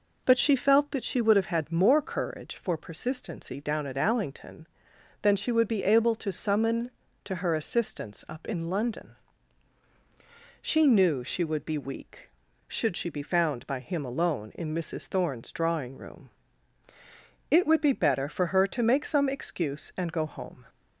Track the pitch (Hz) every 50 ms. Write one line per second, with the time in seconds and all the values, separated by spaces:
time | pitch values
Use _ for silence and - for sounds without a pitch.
0 | _ _ _ _ _ - 254 - - - 277 247 - 277 277 285 285 - - 262
1 | - - - 254 220 220 214 202 180 - 180 165 156 - 165 165 185 220 277 302
2 | - - - 156 127 135 - - 120 - - - _ - 170 156 - - 160 -
3 | - 247 269 - - - 139 - - - 131 139 - 147 151 151 147 139 131 131
4 | 151 190 240 240 185 139 - - - - 101 90 156 _ _ _ _ _ _ _
5 | _ _ _ _ - 208 208 196 - - 226 233 226 - 226 208 - 196 214 226
6 | 220 233 226 - - 202 180 - - 208 202 214 220 226 226 233 240 247 _ _
7 | _ _ _ _ _ - 190 170 180 175 165 156 151 - - 233 226 - - -
8 | 127 104 101 - - - 160 160 - - - 165 165 165 180 202 233 240 - -
9 | - - 117 _ _ _ _ _ _ _ _ _ _ _ _ _ _ _ _ _
10 | _ _ _ _ _ _ - - - - _ _ - - - 311 320 285 233 202
11 | 185 175 147 131 123 - - - 170 151 156 151 - - 156 147 123 135 - -
12 | - _ - - - _ _ _ _ _ _ _ _ _ - - - 220 175 -
13 | - 170 - 147 143 - - 175 170 160 139 120 - - 143 127 123 - 185 160
14 | 143 123 123 147 170 175 147 110 107 110 - - 170 156 156 165 160 - - 151
15 | - - - 190 180 156 131 117 - - - - 165 165 170 156 131 123 135 127
16 | 104 80 - - 127 123 _ _ _ _ _ _ _ _ _ _ _ - _ -
17 | - - - - - _ _ _ _ _ 277 349 - 294 320 302 - 294 233 -
18 | 180 147 131 139 135 147 - - 180 165 - 190 190 190 - 254 233 220 254 285
19 | 285 - - 285 285 269 277 269 - - - - 170 143 139 147 - - _ -
20 | 180 165 - 165 156 151 - - 123 - - - - - _ _ _ _ _ _